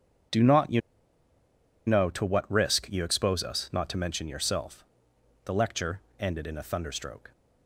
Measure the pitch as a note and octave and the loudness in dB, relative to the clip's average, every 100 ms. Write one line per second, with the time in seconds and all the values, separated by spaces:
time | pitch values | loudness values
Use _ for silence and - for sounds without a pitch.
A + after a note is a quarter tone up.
0 | _ _ _ A2+ A#2+ D3 C#3+ A#2 _ _ | _ _ _ 4 8 6 4 -2 _ _
1 | _ _ _ _ _ _ _ _ - G#2+ | _ _ _ _ _ _ _ _ 2 4
2 | F2+ - G2 F#2+ - G2+ F2 - - F#2+ | 2 0 0 0 2 0 2 0 -2 -4
3 | E2+ - G2+ F2+ - - - F2+ E2 F#2 | -2 0 0 0 -4 -6 -4 -4 -4 -4
4 | F2 - D#2+ C2+ - F2+ - - _ _ | -4 -6 -8 -6 -4 -4 -6 -18 _ _
5 | _ _ _ _ - F#2 A2 - E2+ F#2+ | _ _ _ _ -4 0 0 0 -4 -6
6 | _ _ G2 D#2+ D2+ D#2 - F2+ D#2+ - | _ _ -4 -2 -6 -8 -6 -6 -4 -8
7 | C#2+ A#1 - _ _ _ | -10 -14 -20 _ _ _